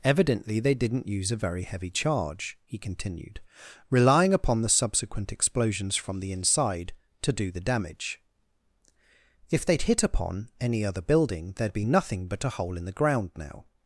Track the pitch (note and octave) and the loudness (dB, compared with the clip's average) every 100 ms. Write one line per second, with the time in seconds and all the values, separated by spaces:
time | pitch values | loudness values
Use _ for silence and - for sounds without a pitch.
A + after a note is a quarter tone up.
0 | C3 D3 D#3 G#2+ - G#2+ C3 C3 A#2+ B2+ | 4 4 4 0 0 0 2 2 0 -2
1 | - G2+ F#2+ A2+ F#2+ F2+ F2 F#2 F2+ - | -4 -2 0 0 -2 -4 -6 -8 -6 -2
2 | D3+ C#3+ D#2 D#2 - - _ A2+ - F2 | 0 0 -2 -6 -12 -14 _ -10 -8 -6
3 | G2+ E2+ - - - - - - _ B2+ | -6 -6 -12 -16 -18 -20 -20 -20 _ 6
4 | B2 D3 F#3 F#3+ - A2+ A2+ - A#2 - | 8 8 6 4 4 2 2 2 2 -2
5 | G#2+ - G2+ - - - A2+ G2+ G2 - | -4 -6 -6 -2 -2 2 0 0 -4 -4
6 | - F#2+ F#2+ F#2 F2+ - B2 F2+ F2 - | -4 -8 -6 -2 0 2 0 -2 -8 -12
7 | _ _ - A2+ G2 F2 G2+ B2 E2 - | _ _ -4 -2 -4 -4 -2 -2 -4 -10
8 | - - _ _ _ _ _ _ _ _ | -10 -12 _ _ _ _ _ _ _ _
9 | _ _ _ _ - D#3+ - D#3 - A#3 | _ _ _ _ -2 0 2 2 4 4
10 | G#3 - F2 F2+ A#2 _ B2 A2+ G2+ F#2 | 4 2 0 -6 -10 _ -2 0 -2 -4
11 | E2+ D#3+ D3+ F2 F2 G2 A2 G#2+ G#2+ F3+ | 2 2 2 -2 -8 -4 -4 -2 2 2
12 | - F#2+ F2+ G2 C3+ - F2+ F2 F2+ - | 2 -6 -6 -4 -4 -4 -6 -6 -8 -2
13 | D3 C3 F#2 - D2 - - _ | 0 0 -4 -10 -14 -16 -20 _